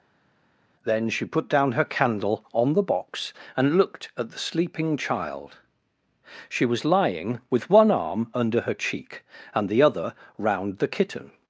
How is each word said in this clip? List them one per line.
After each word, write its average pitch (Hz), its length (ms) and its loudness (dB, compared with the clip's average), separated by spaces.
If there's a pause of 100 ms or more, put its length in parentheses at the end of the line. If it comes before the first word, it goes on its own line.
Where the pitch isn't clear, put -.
(840)
Then 113 240 0
she - 160 -4
put - 240 -4
down 139 240 2
her 147 120 0
candle 107 680 0
on 123 200 2
the 196 100 2
box - 500 -4 (220)
and 143 220 2
looked - 400 0
at 120 140 -6
the - 80 -14
sleeping 160 580 -2
child. 76 640 -6 (920)
She - 160 0
was 117 200 -2
lying 120 540 0 (100)
with 120 200 -2
one 214 220 8
arm 98 420 -2
under 117 280 2
her 110 120 -4
cheek, - 500 -8 (300)
and 104 160 0
the 113 120 4
other 113 320 2 (240)
round 101 400 0
the 143 100 -2
kitten. - 440 -4 (180)